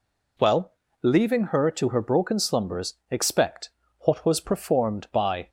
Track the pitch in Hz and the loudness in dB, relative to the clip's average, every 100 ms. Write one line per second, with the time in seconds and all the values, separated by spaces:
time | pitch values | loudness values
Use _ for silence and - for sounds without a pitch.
0 | _ _ _ _ 113 139 185 _ _ _ | _ _ _ _ 2 2 -2 _ _ _
1 | 123 151 226 247 190 147 156 - 127 123 | 2 2 2 0 0 0 0 0 -2 -2
2 | 107 139 185 214 - 131 95 90 92 - | 0 0 0 -4 -2 -2 -2 -6 -8 -12
3 | _ 123 - - - - - _ _ _ | _ -4 -2 0 0 -2 -20 _ _ _
4 | - 151 160 156 - 196 - 143 113 104 | -2 0 0 0 -2 -6 0 0 0 -4
5 | - 117 101 90 87 | -4 -2 0 -4 -6